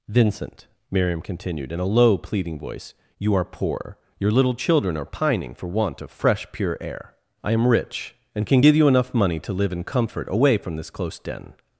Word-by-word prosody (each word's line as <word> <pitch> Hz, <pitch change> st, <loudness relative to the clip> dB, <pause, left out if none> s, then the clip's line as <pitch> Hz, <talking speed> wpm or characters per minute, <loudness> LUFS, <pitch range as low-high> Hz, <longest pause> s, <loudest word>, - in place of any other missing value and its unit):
"Vincent," 110 Hz, -2 st, 0 dB, 0.2 s
Miriam 90 Hz, -3 st, 0 dB
continued, 85 Hz, -6 st, -7 dB
in 85 Hz, -, -4 dB
a 90 Hz, -, -1 dB
low, 110 Hz, +1 st, +5 dB
pleading 85 Hz, -2 st, -4 dB
voice, -, -, -10 dB, 0.2 s
"you 105 Hz, 0 st, +1 dB
are 90 Hz, -2 st, +1 dB
poor; -, -, -6 dB, 0.2 s
your 105 Hz, +2 st, +1 dB
little 125 Hz, +1 st, +3 dB
children 125 Hz, -, +1 dB
are 75 Hz, -, -4 dB
pining 65 Hz, -2 st, -2 dB
for 90 Hz, -, -9 dB
want 105 Hz, +1 st, -2 dB
of -, -, -11 dB
fresh, -, -, 0 dB
pure -, -, -3 dB
air. -, -, -10 dB, 0.3 s
I 105 Hz, -, -1 dB
am 115 Hz, +2 st, +3 dB
rich, 120 Hz, -, 0 dB, 0.2 s
and 105 Hz, 0 st, -2 dB
can 130 Hz, -2 st, +5 dB
give 150 Hz, +3 st, +8 dB
you 155 Hz, -1 st, +6 dB
enough 130 Hz, -2 st, +3 dB
money 95 Hz, -8 st, +2 dB
to 90 Hz, -, -6 dB
live 100 Hz, 0 st, -1 dB
in 85 Hz, 0 st, -5 dB
comfort 115 Hz, +1 st, -2 dB
away 120 Hz, +3 st, +4 dB
from 85 Hz, -5 st, -8 dB
this 80 Hz, -, -8 dB
close -, -, -6 dB
den. -, -, -10 dB
100 Hz, 205 wpm, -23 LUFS, 90-120 Hz, 0.3 s, give